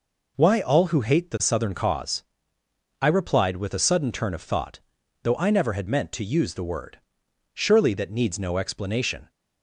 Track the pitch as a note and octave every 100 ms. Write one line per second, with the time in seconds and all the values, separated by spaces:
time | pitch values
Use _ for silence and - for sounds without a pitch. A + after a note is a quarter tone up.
0 | _ _ _ - E3 A3+ - D3 F3+ D#3+
1 | A2 D#3 F3 - - A2+ A2 F#2 G#2 C#2+
2 | - - _ _ _ _ _ _ _ _
3 | C#3 F3+ F3 C3 F#2+ F#2 G2 F#2+ - F3+
4 | C3+ - G#2+ E2 - F#2 B1+ - _ _
5 | _ _ A#2 B2 F3+ G#3 C3 G2 F#2 C3+
6 | F#2+ - G2+ D#3 G#2+ - F2 D#2+ B1+ -
7 | _ _ _ _ _ - - A3 D3+ G2
8 | G2 G#2+ A#2 F#2+ F#2 F2+ F#2+ - G2 A2+
9 | - C2+ - _ _ _